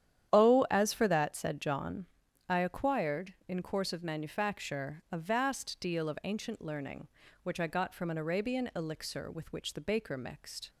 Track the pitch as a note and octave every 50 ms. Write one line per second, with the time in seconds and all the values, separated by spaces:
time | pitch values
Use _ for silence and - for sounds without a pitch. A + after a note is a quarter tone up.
0 | _ _ _ _ _ _ - G#3+ A3 A#3 B3 C4 - - - G3 G#3+ G#3+ - -
1 | A#3 G3+ E3+ D#3 D3 - - - - D#3+ D3+ - - D3+ C#3+ - - E3+ - G#3
2 | F3 _ _ _ _ _ _ _ _ - F3+ F3+ F3+ F3+ - - - C#4 C#4 A#3+
3 | F3 D3+ D3 D#3 F#3 F#3+ - _ _ - F#3 F3+ F3 - - G3 F#3+ - - E3
4 | F3 E3 D#3 D3+ D3+ D3+ - - G#3 G#3 F#3+ - - - D3+ C#3 C#3 C#3+ D3 D#3+
5 | _ _ - E3+ D#3+ F3+ A3 A#3+ C4+ C#4 B3+ - - - - _ - F3+ E3+ E3
6 | D#3+ D#3 D3 - - F#3 G#3 G#3+ - - - - - D#3+ D3+ D3 C#3 - C#2 -
7 | - - _ _ - - - _ _ F3+ E3 - E3+ D#3+ - F3+ F#3 - - -
8 | F3+ E3+ D#3+ D#3+ D#3 D#3+ F3 G3 G#3 B3 B3 B3+ B3 - _ - E3 D#3 D#3 -
9 | - - - C#3+ - - - E3 D3 - - E3 - - - - D3+ - G#3+ A3+
10 | A3 - C#3+ C3 A#2 - D3+ - - - - - - - _ _